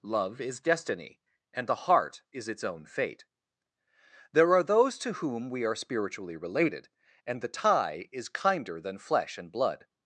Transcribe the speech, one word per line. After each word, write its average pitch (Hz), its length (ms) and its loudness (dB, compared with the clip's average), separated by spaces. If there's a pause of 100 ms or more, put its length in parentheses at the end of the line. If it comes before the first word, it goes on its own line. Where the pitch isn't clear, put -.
Love 107 380 -2
is 131 180 -8
destiny; 120 600 -2 (340)
and 123 140 -6
the - 180 -2
heart 123 460 2
is 113 180 -8
its 107 140 -6
own 85 220 -6
fate. - 400 -6 (1080)
There 165 200 8
are 180 100 6
those 220 360 4
to 233 140 -6
whom 127 360 -4
we 127 140 -4
are 110 120 0
spiritually 101 600 -6
related, 123 540 -2 (360)
and 123 160 -6
the 120 60 -6
tie 101 640 0
is 127 180 -10
kinder 123 520 -2
than 95 160 -8
flesh - 400 -2
and 90 140 -14
blood. 104 340 -2 (200)